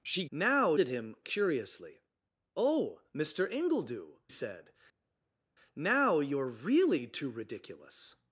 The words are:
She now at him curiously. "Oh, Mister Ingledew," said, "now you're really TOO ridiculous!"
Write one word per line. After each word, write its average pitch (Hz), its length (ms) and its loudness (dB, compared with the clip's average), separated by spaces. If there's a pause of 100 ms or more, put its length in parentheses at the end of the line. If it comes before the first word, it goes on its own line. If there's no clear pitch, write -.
She 185 280 -2
now 208 480 4
at 127 120 4
him 110 340 -4
curiously. 113 760 -2 (520)
"Oh, 226 460 0 (140)
Mister 151 340 0
Ingledew," 160 720 -2 (100)
said, 92 440 -8 (1040)
"now 208 440 2
you're 139 260 0
really 151 640 2
TOO 135 240 -6
ridiculous!" 98 880 -12 (160)